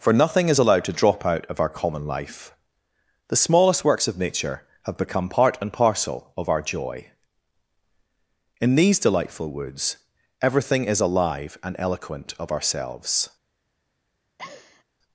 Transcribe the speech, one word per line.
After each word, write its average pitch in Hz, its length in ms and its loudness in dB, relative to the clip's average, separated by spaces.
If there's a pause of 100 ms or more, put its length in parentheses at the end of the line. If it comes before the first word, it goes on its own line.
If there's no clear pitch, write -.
For 110 120 2
nothing 170 360 4
is 143 100 4
allowed 107 280 4
to 92 80 -4
drop 101 320 2
out 85 240 0
of 82 100 -8
our 80 80 2
common 78 380 -4
life. 71 480 -8 (760)
The - 80 -2
smallest 175 480 4
works 131 240 2
of 95 100 -6
nature 78 460 -4 (200)
have 95 120 -4
become 90 320 -2
part 123 340 2
and 107 120 -6
parcel 98 640 0
of 87 120 -6
our 78 140 0
joy. 64 460 -8 (1500)
In 123 160 4
these 190 240 4
delightful 85 500 0
woods 69 460 -8 (440)
everything 131 440 0
is 101 160 0
alive 87 640 0
and 92 160 -6
eloquent 85 580 -6
of 76 140 -6
ourselves. 65 760 -4 (1800)